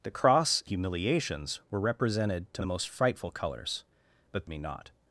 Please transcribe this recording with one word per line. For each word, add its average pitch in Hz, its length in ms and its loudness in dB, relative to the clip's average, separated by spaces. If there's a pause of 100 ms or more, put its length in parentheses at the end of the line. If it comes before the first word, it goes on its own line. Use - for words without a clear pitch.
The 110 80 -6
cross 139 520 6
humiliations 92 960 -2 (100)
were 101 100 -2
represented 107 720 0
to 113 100 -4
the 113 60 -2
most 92 260 -2
frightful 127 400 0
colors, - 540 -6 (480)
but - 160 -4
me 80 80 -8
not. 73 360 -8 (180)